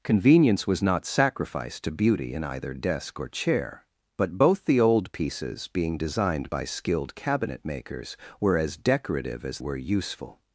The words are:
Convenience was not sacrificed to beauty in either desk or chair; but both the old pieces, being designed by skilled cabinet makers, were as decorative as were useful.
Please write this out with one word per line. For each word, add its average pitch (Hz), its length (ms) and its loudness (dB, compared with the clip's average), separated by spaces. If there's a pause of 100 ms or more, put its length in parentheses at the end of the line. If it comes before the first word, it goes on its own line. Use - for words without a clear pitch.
Convenience 117 600 6
was 92 160 0
not 92 240 2
sacrificed - 760 -2
to - 80 -4
beauty 76 420 0
in 78 100 -4
either 67 300 -8
desk 71 460 -6
or 65 80 -6
chair; 82 580 -4 (320)
but 92 220 -2
both 160 280 2
the 135 140 4
old 113 320 4
pieces, 67 640 -6
being 82 240 0
designed 78 520 -2
by 67 160 -4
skilled 78 500 -4
cabinet 135 500 -4
makers, 65 500 -8 (240)
were 95 180 4
as 78 200 0
decorative 67 680 -2
as 67 160 -8
were 71 200 -6
useful. 78 640 -4 (140)